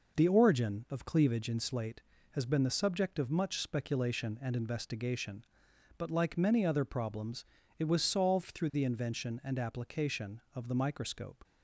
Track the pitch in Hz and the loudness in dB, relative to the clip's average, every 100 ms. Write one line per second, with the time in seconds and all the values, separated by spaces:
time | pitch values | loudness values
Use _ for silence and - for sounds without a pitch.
0 | _ - 170 202 233 127 110 101 - 135 | _ 2 6 8 6 6 0 -2 -6 -10
1 | - 165 143 117 110 113 - 123 110 - | 0 4 4 2 -2 -2 -2 -4 -6 -10
2 | _ _ _ - 123 143 131 - 202 175 | _ _ _ -6 0 2 2 2 0 0
3 | 190 - 123 165 190 - - 147 - 135 | -2 -2 0 0 0 -4 -4 -4 -2 -2
4 | 120 117 117 110 131 120 113 120 - 113 | 0 -2 -6 -4 -4 -2 -2 -4 -6 -6
5 | 123 123 - 101 - _ _ _ _ - | -4 -4 -6 -10 -16 _ _ _ _ -10
6 | 160 165 170 - 190 233 180 147 131 127 | -4 0 0 2 4 4 4 2 0 -2
7 | 110 107 110 123 - _ _ _ 160 165 | -2 -4 -6 -8 -14 _ _ _ 0 2
8 | - 202 185 185 - - 160 147 131 117 | 2 2 4 2 -2 -4 -2 0 0 0
9 | 120 113 120 117 135 131 117 123 120 - | -2 -4 -6 -6 -4 -4 -4 -6 -8 -4
10 | 147 - 101 110 _ 135 120 123 135 - | -4 -4 -8 -10 _ -10 -2 0 0 -2
11 | 117 - 98 92 - _ | -8 -8 -12 -14 -20 _